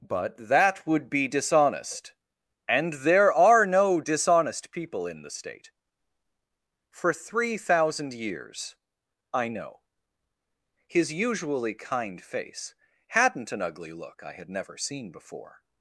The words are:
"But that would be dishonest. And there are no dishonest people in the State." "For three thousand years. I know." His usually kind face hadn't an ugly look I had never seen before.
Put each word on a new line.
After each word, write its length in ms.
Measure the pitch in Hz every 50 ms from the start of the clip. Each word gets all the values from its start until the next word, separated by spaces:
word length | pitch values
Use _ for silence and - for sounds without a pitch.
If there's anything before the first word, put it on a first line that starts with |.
"But 340 | - - 107 90 92 113 -
that 480 | - 113 104 127 156 190 196 190 - -
would 220 | 160 160 151 135 113
be 180 | 143 139 139
dishonest. 880 | 127 139 143 131 - 170 151 147 135 101 65 - - - - - - _ _ _ _ _ _ _ _ _ _ _
And 260 | - 117 131 156 175 151
there 380 | 139 131 156 175 196 208 185
are 340 | 135 151 175 214 233 226 214
no 360 | 190 180 190 202 196 185 165
dishonest 720 | 135 147 156 147 - 185 170 165 160 123 107 - - -
people 340 | - 175 165 160 - 98 87
in 160 | 87 82 76
the 80 | 73 73
State." 420 | - - - 76 57 50 - - _ _ _ _ _ _ _ _ _ _ _ _ _ _ _ _ _ _ _ _ _ _ _ _
"For 240 | _ - - 175 160
three 440 | - - - 202 226 233 233 226
thousand 560 | 196 - - 175 165 160 156 151 170 151 139 123
years. 600 | 117 113 107 87 69 58 55 - - - - - _ _ _ _ _ _ _ _ _ _ _ -
I 140 | 127 117
know." 340 | 117 117 98 78 60 52 _ _ _ _ _ _ _ _ _ _ _ _ _ _ _ _ _ _ _ _ _ _
His 260 | _ - 175 160 147 156
usually 600 | 170 220 247 226 - 170 147 143 131 117 113 107
kind 460 | - - - 131 123 117 101 90 87
face 540 | - - - 123 - - - - - - _ _ _ _ _ _ _ _
hadn't 420 | - 220 247 254 254 143 117 -
an 100 | 127 107
ugly 320 | 92 85 78 87 85 80 82
look 300 | 82 80 62 - - -
I 100 | 78 73
had 180 | 90 87 -
never 280 | 95 98 90 - 82
seen 340 | - - - 143 139 123 92
before. 520 | 76 - _ - - 67 55 - - _ _ _ _ _